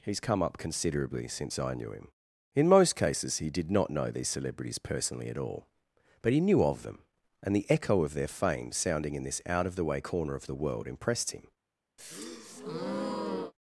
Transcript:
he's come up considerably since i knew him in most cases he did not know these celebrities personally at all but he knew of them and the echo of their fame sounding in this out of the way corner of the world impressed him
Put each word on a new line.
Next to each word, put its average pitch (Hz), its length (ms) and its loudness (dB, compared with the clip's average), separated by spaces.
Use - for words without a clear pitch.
he's 104 160 -4
come 104 220 2
up - 160 0
considerably 69 680 -2
since - 320 -6
i 65 160 -2
knew 57 160 -8
him 50 160 -12
in 147 120 6
most 185 280 8
cases - 420 0
he 78 140 -2
did 80 180 -2
not 98 220 4
know 69 180 0
these 62 260 -4
celebrities 64 440 -4
personally 60 500 -4
at 58 80 -6
all 62 300 -4
but 117 100 6
he 151 80 6
knew 180 220 8
of 69 180 4
them 52 180 -12
and 101 120 2
the 101 140 2
echo 110 340 4
of 73 120 -2
their 69 120 0
fame 64 440 -2
sounding 76 420 -2
in 69 100 -4
this 67 220 -6
out 90 220 0
of 90 80 -4
the 90 100 0
way 71 160 0
corner 73 360 -2
of 65 100 -10
the 67 100 -6
world 65 320 -4
impressed - 440 -4
him - 180 -16